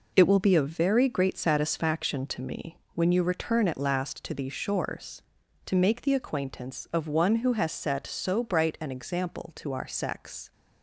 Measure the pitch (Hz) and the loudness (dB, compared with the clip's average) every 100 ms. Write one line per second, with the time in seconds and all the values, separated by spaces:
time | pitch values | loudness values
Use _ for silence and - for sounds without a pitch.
0 | _ - 185 202 196 175 143 165 180 220 | _ 6 6 6 6 4 2 0 2 4
1 | 262 - 190 - 170 151 151 - 160 160 | 2 2 0 0 2 2 2 0 -2 -2
2 | - 135 135 - 131 - - - _ - | -4 -4 -6 -6 -6 -6 -8 -14 _ 0
3 | 170 180 175 180 - 233 202 - 139 135 | 2 4 2 -2 -2 2 2 0 0 0
4 | 135 - - 139 135 - - 202 - - | -2 -8 -8 -6 -6 -6 -2 -2 -2 -6
5 | - - _ _ _ _ - 185 185 233 | -12 -16 _ _ _ _ 0 4 4 2
6 | - 269 - 147 135 - 127 - - 165 | 0 0 0 -4 -4 -6 -10 -10 -4 -4
7 | 151 151 185 226 254 220 160 - 156 139 | 0 2 4 2 2 0 -2 -2 -2 -2
8 | - - - 202 240 165 160 - 143 131 | -4 -6 -2 -2 0 2 0 -2 -6 -6
9 | - 180 180 - - - 180 131 - - | -4 -4 -4 -6 -12 -8 -6 -6 -6 -6
10 | 135 - - - - _ _ _ | -6 -6 -12 -16 -16 _ _ _